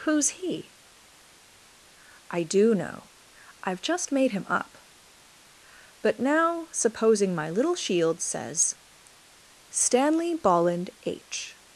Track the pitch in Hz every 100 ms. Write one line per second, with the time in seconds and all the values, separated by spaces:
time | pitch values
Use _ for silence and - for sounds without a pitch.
0 | - 302 285 - 370 160 - - - -
1 | - - - - - - - - - -
2 | - - - 175 165 190 220 202 147 -
3 | - - - - - - - 180 - 349
4 | - 277 269 196 - - - - - -
5 | - - - - - - - - - -
6 | 214 - 254 311 330 339 320 - 233 220
7 | 226 214 196 170 156 180 311 359 - 180
8 | 165 165 - 156 120 151 - - - -
9 | - - - - - - - - - 247
10 | 285 320 339 330 202 170 175 175 180 -
11 | - - - - - - -